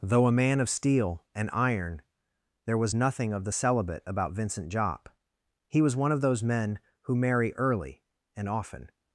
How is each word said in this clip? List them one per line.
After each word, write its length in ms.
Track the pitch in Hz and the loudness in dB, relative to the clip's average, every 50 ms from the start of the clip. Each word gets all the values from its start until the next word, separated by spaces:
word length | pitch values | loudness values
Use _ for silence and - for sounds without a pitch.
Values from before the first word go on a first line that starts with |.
Though 240 | - 95 120 120 123 | 0 4 4 4 6
a 60 | 120 | 6
man 280 | 120 123 127 131 139 139 | 4 4 4 4 2 2
of 100 | 127 | 0
steel 580 | - - - - 139 135 131 110 90 85 85 _ _ _ | -2 -2 0 2 2 2 4 2 0 -2 -6 _ _ _
and 140 | 104 107 92 | -6 -6 -4
iron, 500 | - 110 123 127 120 98 87 85 85 76 _ _ _ _ _ _ _ _ _ _ _ _ _ | -2 0 0 0 0 -2 -4 -6 -8 -10 _ _ _ _ _ _ _ _ _ _ _ _ _
there 120 | - 113 | -2 0
was 180 | 113 113 104 107 | 0 0 0 2
nothing 400 | 117 123 135 - - 123 107 107 | 2 0 0 0 -2 -4 -2 -2
of 100 | 101 95 | -4 -4
the 80 | 104 | -4
celibate 520 | 101 - - 123 127 120 98 87 82 - _ | -4 0 0 2 2 2 0 -2 -6 -8 _
about 280 | - 98 98 92 76 90 | -6 -4 -2 -2 -2 -2
Vincent 360 | 104 110 101 - 104 80 80 | -4 -4 -4 -6 -8 -8 -6
Jopp. 380 | 95 110 107 92 69 - _ - _ _ _ _ _ _ _ _ _ _ _ _ | -4 -2 -2 -2 -4 -6 _ -20 _ _ _ _ _ _ _ _ _ _ _ _
He 120 | - 156 | 0 2
was 160 | 156 147 123 | 2 4 2
one 160 | 131 139 147 | 2 0 0
of 80 | 151 143 | 2 2
those 240 | 139 135 127 110 110 | 2 2 2 2 0
men 360 | 117 120 117 110 104 104 101 _ _ _ _ | 0 0 0 0 -2 -4 -6 _ _ _ _
who 140 | _ - 127 | _ -2 0
marry 380 | 123 127 127 127 120 117 110 - | 2 2 2 2 2 2 0 0
early 480 | - 127 131 123 98 76 67 69 _ _ _ _ _ _ _ _ | -2 0 0 0 0 -2 -8 -12 _ _ _ _ _ _ _ _
and 120 | 107 101 101 | -6 -4 -4
often. 420 | 107 113 101 - - 64 65 - _ _ _ _ | -4 -4 -6 -8 -12 -14 -16 -18 _ _ _ _